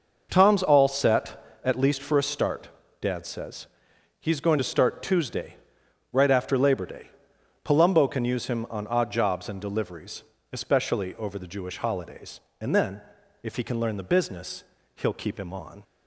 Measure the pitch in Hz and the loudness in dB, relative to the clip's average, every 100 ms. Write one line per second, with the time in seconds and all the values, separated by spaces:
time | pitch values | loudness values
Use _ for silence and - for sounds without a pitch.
0 | _ _ _ 180 202 202 175 143 139 - | _ _ _ 6 6 6 6 6 6 4
1 | 117 113 - - - - 127 127 139 147 | 2 2 0 -18 -20 -4 -2 2 2 0
2 | - 147 - - 98 76 - - _ _ | 0 0 0 -2 -2 -2 -10 -20 _ _
3 | 101 90 87 - 78 - - _ _ _ | -4 -4 -8 -10 -10 -10 -18 _ _ _
4 | _ _ 156 151 170 151 131 - 127 - | _ _ -4 0 2 2 2 2 2 2
5 | - 185 139 95 80 - _ _ _ _ | 0 0 2 -4 -6 -16 _ _ _ _
6 | _ 127 139 131 - 131 139 131 85 71 | _ 2 4 4 2 2 2 2 -4 -10
7 | - _ _ _ _ _ - 147 175 175 | -16 _ _ _ _ _ 0 4 6 4
8 | 139 135 123 123 - 117 113 107 104 120 | 2 0 0 -2 -2 -4 -4 -6 -2 -2
9 | 117 110 104 92 - 98 101 104 104 85 | 0 0 0 0 -6 -6 -4 -4 -4 -8
10 | 90 - _ _ _ 127 - 135 - 117 | -14 -16 _ _ _ -12 0 0 2 -2
11 | 92 - 107 95 92 98 90 - 117 95 | -2 -4 -6 -6 -8 -8 -8 -4 -4 -4
12 | 87 - - - _ _ 117 190 110 104 | -6 -14 -16 -18 _ _ -2 0 0 -6
13 | - _ _ _ 113 - 117 117 113 101 | -16 _ _ _ -8 -6 -4 -2 -2 -4
14 | 92 180 - 90 - - _ _ _ - | 0 0 0 -10 -12 -14 _ _ _ -4
15 | 120 - 107 101 90 92 76 85 - _ | -4 -2 -6 -6 -10 -10 -12 -18 -20 _